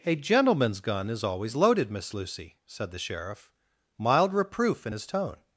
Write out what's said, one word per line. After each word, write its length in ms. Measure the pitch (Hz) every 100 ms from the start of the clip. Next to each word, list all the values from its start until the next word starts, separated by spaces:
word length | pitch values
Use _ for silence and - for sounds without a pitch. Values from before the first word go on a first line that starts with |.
"A 120 | 175
gentleman's 640 | 160 139 240 262 170 117 98
gun 320 | 113 98 98
is 120 | 117
always 320 | 101 92 110
loaded, 360 | 127 208 226 110
Miss 240 | 104 -
Lucy," 420 | 104 92 - 80 _ _
said 240 | - 98
the 80 | 90
Sheriff, 540 | - 85 87 104 _ _ _ _ _ -
mild 340 | 113 143 190
reproof 540 | 196 190 - 240 151 113
in 80 |
his 160 | 107 -
tone. 300 | 196 175 73 _